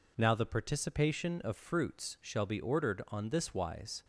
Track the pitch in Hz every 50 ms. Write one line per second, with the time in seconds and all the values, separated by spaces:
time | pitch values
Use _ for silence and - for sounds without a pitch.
0 | _ _ _ - 113 113 113 107 113 - - 113 - - 147 143 - 160 - -
1 | 147 156 151 - - 175 170 175 - 110 104 - - - 170 170 139 82 - -
2 | - - - _ - - - 117 104 98 107 95 - 113 135 165 156 117 95 92
3 | - - - 104 104 110 139 170 - - - 185 90 82 - - - - - -
4 | -